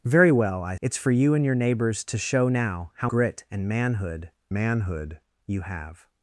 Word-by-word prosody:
"Very 170 +7 +7
well," 100 -8 +2
I 90 +1 -6
"it's 130 -2 -2
for 130 -3 +1
you 140 +5 +5
and 150 -1 +3
your 130 -1 +2
neighbors 120 -3 +1
to 115 - -4
show 125 +4 +2
now 100 -9 -2
how 125 - -2
grit 120 -1 0
and 100 -1 -5
manhood 100 -8 -3 0.2
manhood 90 -8 -3 0.3
you 100 -1 -4
have. 85 -3 -11
115 Hz, 185 wpm, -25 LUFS, 90-125 Hz, 0.3 s, Very